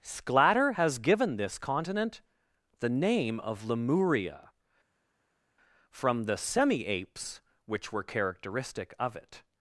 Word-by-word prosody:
Sclater 275 +1 +4
has 165 - +1
given 215 - +3
this 100 -1 -4
continent 190 +11 -3 0.6
the 120 - 0
name 125 - +1
of 110 0 -7
Lemuria, 120 - 0 1.4
from 120 -3 0
the 110 - -1
semi 260 -1 +2
apes 95 -3 -5 0.2
which - - -6
were - - -3
characteristic 95 +7 -5
of - - -2
it. - - -17
130 Hz, 110 wpm, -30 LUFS, -, 1.4 s, Sclater